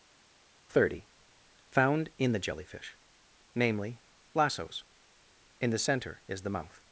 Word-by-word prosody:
Thirty, -, -, +4 dB, 0.7 s
found 145 Hz, +4 st, +4 dB
in 130 Hz, -2 st, +3 dB
the 110 Hz, -, +2 dB
jellyfish, 90 Hz, -, -7 dB, 0.6 s
namely, 115 Hz, -1 st, +1 dB, 0.4 s
lassos. -, -, +1 dB, 0.8 s
In 125 Hz, -2 st, +2 dB
the 110 Hz, -, +1 dB
center 125 Hz, 0 st, +1 dB
is 95 Hz, -1 st, -6 dB
the 100 Hz, -, -4 dB
mouth. 95 Hz, -, -7 dB
120 Hz, 115 wpm, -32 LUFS, 105-130 Hz, 0.8 s, Thirty